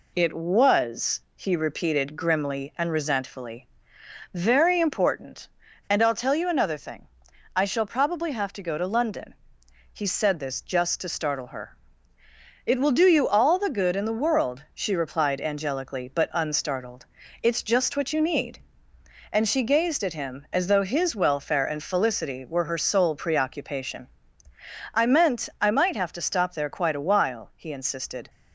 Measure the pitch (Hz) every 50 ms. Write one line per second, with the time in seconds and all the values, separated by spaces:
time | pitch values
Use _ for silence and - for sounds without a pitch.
0 | _ _ _ 175 175 160 156 165 165 175 185 220 269 277 214 143 127 117 117 -
1 | - - - - _ _ _ _ - 196 180 160 156 156 156 - 180 165 151 143
2 | 139 143 156 151 170 170 160 156 147 143 139 139 139 143 _ - 170 170 160 156
3 | 143 147 139 131 131 - - 131 123 117 117 117 - _ _ - _ _ - -
4 | - - - - - _ - 175 170 214 247 277 320 359 359 349 330 311 - -
5 | 185 156 127 - - 139 - - - _ _ _ - - - - _ _ 202 202
6 | 226 226 220 - 240 262 285 320 349 359 339 285 220 170 156 143 - 143 117 -
7 | - - _ _ _ _ _ - - - - 180 202 196 - 233 220 214 - 247
8 | 277 294 349 294 339 320 262 226 202 190 - 214 175 170 151 156 180 190 208 233
9 | 240 226 180 - - - - _ - - - _ _ - - - - - - -
10 | 208 190 - - 226 202 185 147 139 131 - - - - 180 175 175 - - -
11 | - 175 - - - 147 139 131 123 127 143 113 104 - - _ _ - _ _
12 | _ _ _ _ _ - - - - - - _ _ - 262 247 269 294 247 277
13 | 359 370 330 302 262 - 190 208 240 294 349 370 403 381 247 202 185 180 180 196
14 | 208 220 226 220 269 330 320 202 143 127 127 131 - _ _ - - - 196 170
15 | 165 - - 165 151 143 139 135 151 156 147 147 156 147 139 135 135 - - 131
16 | 127 127 _ 175 160 - - 170 160 151 147 - - 151 139 131 127 123 123 127
17 | - _ _ - - - - - - 233 233 - - - 226 254 247 - - 285
18 | 277 - 294 311 311 339 349 - - - - - - _ _ _ _ _ - -
19 | - - - - - - - 214 220 208 - 269 240 214 277 311 349 349 294 -
20 | 214 180 156 156 139 131 127 139 143 _ - 185 175 180 202 202 196 185 226 311
21 | 370 320 - 214 180 151 143 143 - - 156 139 135 - 151 151 - - 185 180
22 | 202 226 208 - 165 139 127 127 131 120 160 175 165 151 170 160 - - - 196
23 | 185 165 151 139 - 170 160 143 131 127 - 147 139 - 147 135 127 - - 123
24 | 127 - _ _ _ _ _ _ _ - - - - - - - - - - 226
25 | 233 240 262 311 349 302 247 - - - - _ 208 208 214 254 339 392 302 220
26 | 185 165 - 175 160 - - 185 180 180 - 156 151 143 - - 180 160 147 143
27 | 143 170 202 202 165 135 123 113 104 - _ _ - 160 147 131 131 - - 131
28 | - - - 123 120 - _ _ _ _